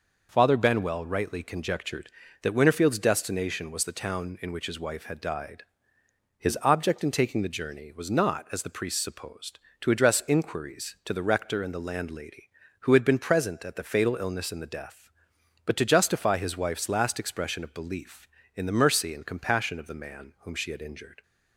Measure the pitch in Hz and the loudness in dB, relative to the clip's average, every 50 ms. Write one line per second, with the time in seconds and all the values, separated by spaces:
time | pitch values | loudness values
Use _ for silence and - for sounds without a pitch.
0 | _ _ _ _ _ _ - 120 123 135 139 123 107 117 117 110 92 87 82 85 | _ _ _ _ _ _ 4 6 6 6 6 6 6 4 4 4 0 0 -2 -4
1 | 85 85 92 98 104 - - 87 85 - - 90 82 - 92 85 - - - 71 | -4 -2 -2 -2 -2 -2 -6 -8 -8 -6 -8 -6 -2 -2 -4 -4 -4 -8 -10 -10
2 | - - _ - - - - _ - 104 104 120 135 156 156 - 165 151 123 104 | -12 -14 _ -20 -20 -20 -20 _ -2 0 4 8 6 6 8 6 4 4 4 4
3 | - 113 104 - - - 98 92 92 92 - - 87 78 80 - - - 87 - | 4 4 4 4 0 -2 -2 -2 -2 -2 -4 -6 -8 -8 -4 -4 -4 -4 -4 -6
4 | - 98 95 92 87 90 92 - - 90 85 82 - - 85 80 80 78 80 78 | -4 -4 -2 -2 -4 -6 -8 -8 -8 -6 -6 -6 -6 -8 -8 -6 -6 -8 -8 -8
5 | - - 85 78 - 85 78 71 71 73 82 82 - _ _ _ _ _ _ _ | -10 -12 -12 -6 -4 -4 -4 -4 -6 -10 -14 -18 -20 _ _ _ _ _ _ _
6 | _ _ _ _ _ _ _ _ - - 117 - - 135 151 156 - 190 170 - | _ _ _ _ _ _ _ _ 0 0 0 2 2 2 2 4 2 -2 0 0
7 | - 147 - - 127 117 - 110 98 90 82 - 80 76 71 71 73 76 76 85 | -2 -2 2 0 0 0 0 -2 -2 -2 -4 -6 -8 -8 -10 -12 -16 -16 -12 -10
8 | 87 87 110 147 202 - 82 - - - - 92 - 85 - - 95 95 - - | -6 0 0 2 2 2 -2 -4 -8 -8 -8 -8 -8 -8 -8 -8 -8 -4 -4 -4
9 | - - - - - - - - - - _ - _ _ _ _ - 127 117 107 | -6 -6 -10 -12 -16 -16 -16 -14 -16 -16 _ -18 _ _ _ _ 2 2 4 6
10 | 131 120 113 - - - 147 156 156 - - 85 73 69 - - - - - _ | 6 4 4 4 2 2 2 2 2 0 -8 -8 -8 -8 -10 -10 -12 -12 -12 _
11 | _ - 87 92 90 101 107 107 - - - 101 95 92 87 87 85 87 90 90 | _ -4 -4 0 2 2 2 2 2 -2 -4 -4 -4 -4 -6 -6 -6 -6 -4 -4
12 | 87 80 80 78 73 80 - - - _ _ _ - - _ _ - - 131 131 | -6 -6 -8 -12 -12 -14 -18 -20 -20 _ _ _ -20 -20 _ _ 4 6 6 8
13 | 117 139 131 127 - - 170 165 135 104 85 - - 92 - - 92 - - 107 | 8 6 2 2 2 2 2 2 2 0 -6 -8 -10 -10 -10 -10 -8 0 2 4
14 | 110 117 123 - 95 92 90 90 85 - - 82 80 78 - 73 - - - - | 4 4 2 0 -2 -4 -4 -4 -6 -6 -8 -8 -8 -8 -10 -10 -12 -12 -16 -20
15 | - _ _ _ _ _ _ _ _ _ _ _ _ - - - 127 110 156 170 | -20 _ _ _ _ _ _ _ _ _ _ _ _ -2 0 0 4 4 6 4
16 | - - - - - 107 98 90 95 90 85 90 90 87 85 - - - 101 107 | 4 2 -2 0 2 0 0 2 0 -4 -4 -2 -2 -2 -2 -4 -4 -2 0 0
17 | 117 120 - - - - - - 87 82 - 87 82 76 _ 87 82 85 95 87 | 0 0 -2 -6 -8 -8 -6 -4 -4 -4 -4 -8 -8 -10 _ -10 -8 -6 -8 -8
18 | - - - - - _ _ _ _ _ _ 101 92 92 101 113 135 147 - - | -8 -12 -20 -20 -20 _ _ _ _ _ _ -6 -4 0 4 6 6 6 4 2
19 | - 82 78 73 78 - 92 90 - - 117 113 - - 90 82 73 76 78 76 | -2 -2 -8 -10 -8 -10 -10 -6 0 0 0 0 0 -4 -8 -8 -10 -10 -12 -12
20 | 73 71 69 69 69 69 _ _ _ 87 82 - - 87 76 71 76 76 76 - | -12 -12 -14 -16 -18 -20 _ _ _ -10 -8 -8 -6 -8 -8 -10 -10 -12 -12 -14
21 | - - - - _ _ _ _ _ _ _ | -16 -18 -20 -20 _ _ _ _ _ _ _